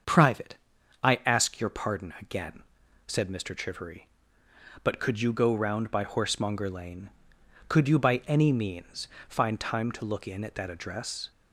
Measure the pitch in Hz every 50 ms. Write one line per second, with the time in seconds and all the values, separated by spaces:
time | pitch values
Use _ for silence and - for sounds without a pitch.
0 | _ - - 180 156 135 110 - - - - _ _ _ _ _ _ _ _ _
1 | - 131 127 - - 127 120 117 - - - - 113 101 - - - 107 104 90
2 | 95 87 - - 104 _ - 98 85 80 - - - _ _ _ _ _ _ _
3 | _ - - - 104 90 95 90 - - 95 - - 95 90 - 90 85 85 90
4 | - _ _ _ _ _ _ _ _ _ _ - - - - - _ 123 - -
5 | - - 113 104 117 120 113 120 120 120 113 104 110 104 104 110 113 107 - 104
6 | 104 - - 117 107 - - - 107 101 104 101 104 98 92 90 90 87 87 90
7 | 98 98 - _ _ - - _ - - - - - - - 160 143 135 156 143
8 | 123 127 123 123 - - 147 147 151 151 135 117 107 98 90 87 - - - -
9 | - - - - - - - - 123 113 110 107 - - - 113 113 120 - -
10 | 120 104 107 98 - 104 92 95 107 107 - - 95 90 87 87 - 92 90 92
11 | - - - - - - _ _ _ _